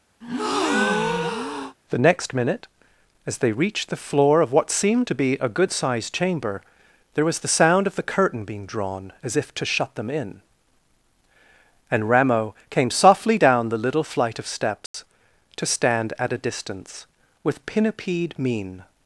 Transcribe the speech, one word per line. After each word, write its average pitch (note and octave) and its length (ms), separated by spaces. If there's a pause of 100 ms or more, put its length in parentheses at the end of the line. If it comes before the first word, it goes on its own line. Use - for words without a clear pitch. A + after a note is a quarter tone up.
(1900)
The C#3+ 80
next C#3+ 360
minute, C3 340 (580)
as - 120
they A#2+ 140
reached D#3+ 360
the F3 80
floor D3 440
of C3 120
what D3 180
seemed A#3 360
to - 80
be C3 260
a B2+ 80
good F3 240
sized B2 400
chamber, C#3 500 (520)
there D3 100
was D#3+ 140
the - 100
sound F3+ 380
of - 100
the - 60
curtain D3+ 420
being G2+ 220
drawn F#2+ 460 (120)
as B2 120
if - 180
to - 100
shut - 320
them A2+ 140
in, C3 260 (1500)
and A2 200
Ramo A#2+ 440 (140)
came B2 220
softly - 480
down B2 320
the A2+ 80
little B2+ 260
flight A#2 380
of - 60
steps, - 580 (500)
to - 100
stand A#2 540
at B2 140
a A#2+ 40
distance, - 680 (380)
with D3 200
pinnipede F#3 720
mien. G2+ 460 (240)